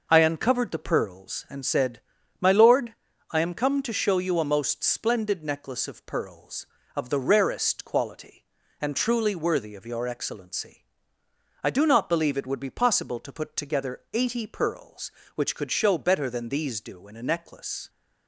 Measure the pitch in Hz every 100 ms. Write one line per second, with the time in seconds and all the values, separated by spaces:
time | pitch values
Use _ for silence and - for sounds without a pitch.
0 | _ 160 160 160 233 247 214 156 - 156
1 | 104 92 98 - - 139 131 151 131 117
2 | _ _ _ _ 185 202 233 262 233 _
3 | _ _ _ 160 170 180 262 277 262 202
4 | - 185 185 175 147 151 139 - - -
5 | 220 240 214 185 151 143 - 123 - 120
6 | - 135 95 85 - - - _ _ -
7 | 123 139 131 214 175 104 - - - 139
8 | 113 104 - - _ _ _ _ 147 139
9 | - 233 220 185 160 156 104 101 113 117
10 | 123 120 - 107 90 - - - _ _
11 | _ _ _ _ _ _ 143 190 311 254
12 | - 165 151 135 127 131 135 - 240 -
13 | 131 120 - - 151 - 143 139 127 123
14 | _ 226 254 240 214 - 135 92 80 -
15 | - _ - - 143 - 147 - 214 170
16 | 123 180 135 120 117 143 151 107 - 92
17 | 98 110 127 170 - - - - - _
18 | _ _